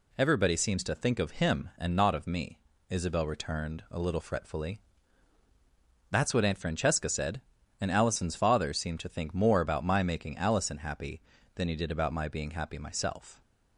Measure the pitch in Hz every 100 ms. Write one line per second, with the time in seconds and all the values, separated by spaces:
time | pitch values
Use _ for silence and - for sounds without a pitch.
0 | _ - 139 135 95 85 - 92 - 78
1 | 123 120 78 - 170 78 - - 87 87
2 | 101 80 - 87 73 - _ _ _ 92
3 | 87 82 78 76 - 78 78 80 - 85
4 | 87 82 - - - 80 78 107 _ _
5 | _ _ _ _ _ _ _ _ _ _
6 | _ 104 147 127 104 95 87 80 139 151
7 | 76 - 71 117 _ _ _ _ 98 98
8 | 117 110 87 - 104 120 76 73 90 82
9 | 85 - 78 90 110 98 80 76 87 98
10 | 90 82 - 71 98 107 - 73 78 71
11 | 71 - _ _ _ - 87 78 80 78
12 | 78 78 78 80 73 80 78 73 73 -
13 | 101 - - - _ _ _